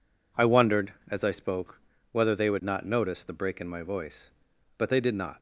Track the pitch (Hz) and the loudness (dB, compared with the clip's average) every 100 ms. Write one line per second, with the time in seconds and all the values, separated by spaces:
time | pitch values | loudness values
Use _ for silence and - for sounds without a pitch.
0 | _ _ _ - 120 123 117 104 98 - | _ _ _ 2 6 6 6 2 -2 -12
1 | - 104 104 95 - 92 92 - _ _ | -10 -2 -2 -2 -4 -4 -6 -16 _ _
2 | _ 117 110 104 107 98 98 98 95 117 | _ 0 2 2 2 0 -2 -4 -2 -2
3 | 95 87 - 85 95 - 87 87 85 98 | -2 -6 -10 -6 -6 -4 -8 -8 -6 -6
4 | 78 - - _ _ _ _ _ 113 131 | -8 -14 -20 _ _ _ _ _ 0 2
5 | 123 101 85 69 | 0 -2 -6 -8